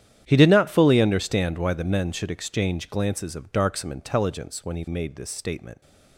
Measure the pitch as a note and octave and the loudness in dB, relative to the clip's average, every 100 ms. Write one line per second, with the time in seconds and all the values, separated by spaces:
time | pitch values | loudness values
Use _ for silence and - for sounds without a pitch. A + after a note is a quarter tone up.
0 | _ _ - C3+ D#3+ G3+ F#3 - D#3 B2 | _ _ 0 6 8 8 4 4 6 6
1 | G#2+ G2 - G#2 F2+ E2 F2+ E2 F2 G2 | 4 0 0 -2 -2 -2 -2 -2 -2 -2
2 | F2 - F2+ F2 - - F#2+ F2 - G2+ | -2 -6 -8 -8 -6 -2 -2 -4 -6 -4
3 | G2+ G2 F2 D#2+ C2 G#2+ G2 - E2+ C2 | -4 -4 -8 -10 -4 0 0 -2 -8 -10
4 | - A#2+ G2 D#2+ - - E2+ E2+ E2 F2 | -4 -2 -2 -4 -12 -12 -8 -8 -6 -6
5 | E2 C#2 C#2 - F#2 D#2+ A#1 - _ _ | -6 -10 -14 -10 -8 -8 -12 -20 _ _
6 | _ | _